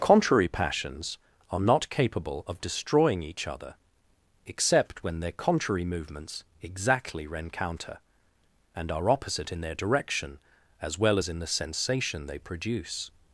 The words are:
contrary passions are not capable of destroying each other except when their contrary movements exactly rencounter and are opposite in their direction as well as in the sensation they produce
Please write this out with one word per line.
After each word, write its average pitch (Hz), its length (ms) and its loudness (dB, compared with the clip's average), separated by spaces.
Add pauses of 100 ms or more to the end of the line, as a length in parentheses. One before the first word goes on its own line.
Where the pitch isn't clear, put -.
contrary 156 460 8
passions - 720 -4 (320)
are 90 80 -2
not 113 320 6
capable 82 560 -2
of 85 120 -8
destroying 143 640 2
each 80 240 -8
other 67 300 -10 (720)
except - 560 2
when 85 160 -2
their 85 120 -2
contrary 107 540 0
movements 78 580 -6 (160)
exactly 95 680 -2
rencounter 82 720 -6 (760)
and 82 160 -6
are 85 200 2
opposite - 400 -2
in 85 100 -6
their 80 140 -6
direction 95 640 -2 (420)
as 78 160 -4
well 104 220 4
as 87 100 0
in 85 120 -6
the 82 80 -6
sensation 80 800 -4
they 71 100 -8
produce - 760 -6 (220)